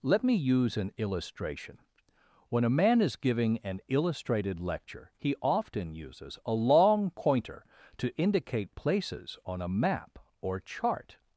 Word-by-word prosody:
Let 215 +5 +3
me 255 -1 +5
use 130 - +2
an 100 0 -3
illustration. 95 -6 -6 0.7
When 120 0 +2
a 115 - +3
man 210 - +5
is 160 - +1
giving 115 -3 +1
an 95 -1 -6
illustrated 125 - -1
lecture 90 0 -8
he 140 -1 0
often 105 - -1
uses 80 -5 -13
a 115 - -1
long 185 - +6
pointer 135 -8 -1 0.3
to 125 - -3
indicate 165 - 0
places 195 -1 -3
on 90 0 -6
a 90 - -5
map 95 +3 -1 0.2
or 95 0 -4
chart. - - -4
120 Hz, 145 wpm, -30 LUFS, -, 0.7 s, long